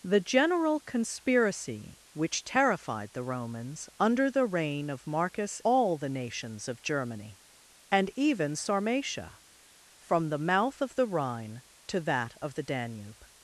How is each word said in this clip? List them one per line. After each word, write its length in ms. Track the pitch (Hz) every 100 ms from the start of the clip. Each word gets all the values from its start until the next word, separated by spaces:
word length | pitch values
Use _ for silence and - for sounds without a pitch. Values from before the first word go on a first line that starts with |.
The 160 | 185 202
general 600 | 180 254 320 349 320 302
conspiracy 1200 | - 240 226 - - 254 220 - - 107 - - -
which 300 | 151 160 -
terrified 680 | - 262 269 190 - 110 107
the 100 | 131
Romans 640 | 123 127 117 117 123 151 - -
under 320 | 208 240 269
the 160 | 262 247
reign 420 | 175 151 143 147
of 160 | 135
Marcus 560 | - 151 180 - 208 -
All 340 | 226 262 220 156
the 120 | 139
nations 580 | 135 123 - 117 107 -
of 140 | 117
Germany, 580 | - 147 123 110 110 101 - - - - -
and 220 | 196 190
even 440 | - 294 233 147 151
Sarmatia, 840 | - 202 208 254 - - 82 - - - - - - -
from 300 | - 170 160
the 120 | 147
mouth 420 | 160 190 240 -
of 140 | 262 -
the 120 | 240
Rhine 540 | 170 131 117 110 117 - - -
to 140 | 190
that 340 | 160 131 117 -
of 140 | 147 135
the 80 |
Danube. 600 | 143 135 117 113 101 92 - -